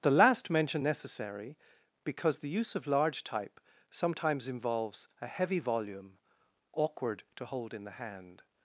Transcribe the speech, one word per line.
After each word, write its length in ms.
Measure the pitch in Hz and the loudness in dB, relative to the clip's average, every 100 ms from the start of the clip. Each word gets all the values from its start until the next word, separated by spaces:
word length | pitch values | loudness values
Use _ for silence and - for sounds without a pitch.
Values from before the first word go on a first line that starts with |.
The 100 | 147 | 6
last 380 | 143 233 247 - | 8 8 8 2
mentioned 340 | 160 151 160 | 2 2 0
necessary 760 | 139 147 127 - 104 101 110 156 _ _ _ _ | 0 0 -4 -6 -6 -6 -10 -14 _ _ _ _
because 340 | - - 165 139 | -8 0 0 0
the 100 | 143 | -4
use 260 | 185 233 | -2 -2
of 100 | - | -4
large 380 | 143 139 156 139 | 2 2 2 0
type 360 | - 110 101 - _ _ _ | -4 -4 -4 -14 _ _ _
sometimes 580 | - 170 160 160 143 123 | -2 -2 0 0 0 -4
involves 600 | 127 117 113 110 - - _ | -4 0 0 -2 -8 -16 _
a 60 | |
heavy 340 | 120 - 180 185 | -10 -4 0 0
volume, 600 | 123 117 104 98 95 95 _ _ _ _ _ | 2 0 -2 -10 -14 -20 _ _ _ _ _
awkward 500 | - 156 - 120 101 - - | -2 -2 0 -4 -4 -10 -12
to 100 | 123 | -8
hold 260 | 131 113 | -6 -6
in 100 | 110 | -8
the 140 | 101 98 | -10 -10
hand. 460 | 117 98 90 90 _ _ | -10 -10 -16 -20 _ _